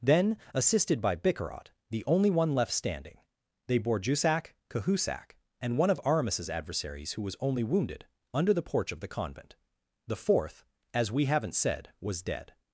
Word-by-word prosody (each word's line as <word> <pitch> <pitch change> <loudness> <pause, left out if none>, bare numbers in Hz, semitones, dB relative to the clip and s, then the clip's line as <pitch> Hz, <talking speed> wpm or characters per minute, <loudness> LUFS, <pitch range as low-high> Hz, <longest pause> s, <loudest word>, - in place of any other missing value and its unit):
Then, 180 - +5 0.2
assisted 175 - +4
by 100 -5 +2
Bicarat, 80 - -2 0.2
the 110 -2 -4
only 190 +7 +5
one 165 -5 +3
left 120 -2 +2
standing, - - -3 0.5
they 125 -1 +3
bore 115 -2 0
Jussac, 155 - +1 0.2
Cahusac, 190 0 -1 0.3
and 120 0 -2
one 175 +5 +4
of 195 - +3
Aramis's 145 - +1
adversaries 75 +1 -4
who 110 - -6
was 95 -2 -5
only 130 -3 0
wounded, - - -1 0.3
under 175 +10 +4
the 170 - 0
porch - - -2
of - - -10
the - - -8
convent. 70 - -8 0.5
The - - -3
fourth, - - +1 0.3
as 120 -3 +1
we 145 +3 +2
haven't 150 +2 0
said, - - 0
was 95 -3 -4
dead. - - -7
135 Hz, 170 wpm, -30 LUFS, 110-165 Hz, 0.5 s, Then